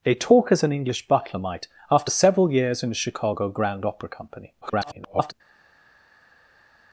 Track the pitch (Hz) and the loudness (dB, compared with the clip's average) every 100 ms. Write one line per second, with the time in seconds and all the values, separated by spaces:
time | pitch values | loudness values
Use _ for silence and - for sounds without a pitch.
0 | - 127 - 247 - 175 156 143 127 120 | -2 -2 6 6 6 2 2 -2 -4 -6
1 | - 135 - 92 95 85 - _ - 147 | 0 0 0 -8 -8 -10 -14 _ 0 0
2 | - - 185 190 180 131 123 123 117 113 | 2 2 2 4 2 2 0 -2 -4 -4
3 | - - 110 101 101 98 104 98 101 - | -8 -4 -4 -2 -4 -2 -4 -2 -6 -6
4 | 95 - - 101 101 _ - 107 - - | -16 -16 -18 -18 -20 _ -6 -4 -6 -14
5 | - - - - _ _ _ _ _ _ | -6 -4 -4 -10 _ _ _ _ _ _
6 | _ _ _ _ _ _ _ _ _ | _ _ _ _ _ _ _ _ _